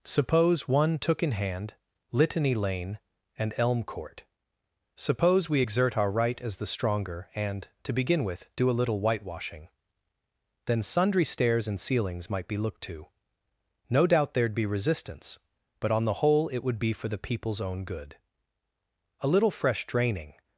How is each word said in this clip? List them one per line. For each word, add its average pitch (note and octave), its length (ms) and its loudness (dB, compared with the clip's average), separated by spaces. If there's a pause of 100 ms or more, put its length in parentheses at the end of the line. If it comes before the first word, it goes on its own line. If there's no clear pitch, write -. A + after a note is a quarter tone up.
Suppose E3 640 2
one D3+ 300 2
took D#3 240 0
in D#3 100 0
hand G2 440 -4 (360)
Litany C#3+ 440 2
Lane F#2+ 420 -2 (400)
and A2 200 -2
Elm A#2+ 260 2
Court? - 400 -10 (720)
Suppose F3 520 2
we D3+ 140 2
exert A#2+ 380 2
our G#2 140 2
right A#2 300 0
as A2 160 -4
the A2 100 -4
stronger, G2 680 -2
and, G2+ 320 -4 (160)
to B2 100 -4
begin C3 300 0
with, F#2 320 -6
do B2+ 140 2
a A#2+ 80 2
little A#2 240 0
whitewashing? F#2 680 -4 (1000)
Then A2+ 160 2
sundry F#3 420 2
stairs A#2 420 2
and G2+ 140 -2
ceilings F#2+ 480 0
might F#2+ 180 -4
be G#2 100 -4
looked G#2+ 260 -4
to. D#2+ 240 -10 (840)
No C#3 180 4
doubt D#3 280 2
there'd A#2 200 2
be A2 100 0
resistance, G2+ 760 -2 (400)
but A2 120 0
on A2+ 140 2
the G#2+ 100 0
whole D3+ 340 2
it B2+ 140 -4
would A#2+ 160 -2
be A2+ 140 0
for - 160 -6
the G#2 80 -4
people's A2 440 -4
own F#2+ 220 -4
good. D2+ 340 -10 (1040)
A C3+ 60 -2
little G3 240 4
fresh - 340 -2
draining G#2+ 540 -2 (180)